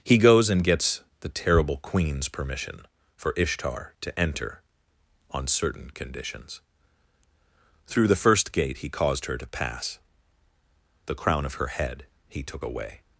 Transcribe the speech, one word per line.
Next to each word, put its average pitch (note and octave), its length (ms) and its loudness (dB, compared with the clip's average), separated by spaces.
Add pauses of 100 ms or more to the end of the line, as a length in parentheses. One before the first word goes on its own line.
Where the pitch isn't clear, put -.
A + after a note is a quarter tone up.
He B2 140 6
goes A2+ 320 8
and F2+ 140 2
gets - 400 0 (160)
the - 100 -8
terrible D#2 480 2
queen's D2 500 -2
permission - 540 -8 (340)
for - 220 -2
Ishtar - 640 -2
to - 180 -6
enter D#2+ 440 -2 (680)
on C2+ 160 -6
certain B1+ 460 -4
conditions. - 720 -12 (1200)
Through A2+ 220 4
the G2 160 4
first - 280 6
gate C2+ 260 0
he D2 120 -8
caused C#2+ 360 0
her C2 120 -6
to B1+ 100 -10
pass - 520 -8 (1080)
The C#2+ 100 -6
crown D2 280 0
of C2+ 100 -6
her C2+ 140 -4
head C2+ 360 -6 (240)
he C#2+ 140 -8
took - 220 -10
away. A#1+ 420 -8 (160)